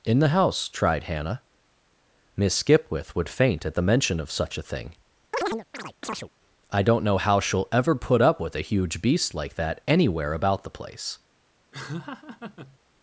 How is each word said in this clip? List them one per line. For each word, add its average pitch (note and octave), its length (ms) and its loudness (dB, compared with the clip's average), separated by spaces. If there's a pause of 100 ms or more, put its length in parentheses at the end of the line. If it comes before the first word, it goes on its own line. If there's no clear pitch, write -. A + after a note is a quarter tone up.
"In A2+ 140 4
the D3+ 120 6
house!" D3+ 380 2
tried D#2+ 360 0
Hannah. D#2 400 -4 (920)
"Miss G2 200 2
Skipwith - 600 2
would E2+ 140 -2
faint A2 380 0
at D#2+ 80 -6
the F2+ 80 0
mention G2 360 2
of D#2 120 -8
such - 260 -4
a F2 60 -8
thing. B1+ 320 -10 (1800)
I G2+ 100 2
don't A2+ 220 2
know G2+ 140 2
how G2+ 200 2
she'll F#2+ 320 0
ever B2+ 240 2
put B2 260 2
up D3 220 4
with E2 160 -6
a - 60 -4
huge F#2 400 -2
beast C3+ 320 0
like D2 220 -6
that D#2+ 300 -4
anywhere F#2 460 2
about G2 320 0
the E2 60 -10
place. - 480 -14 (1800)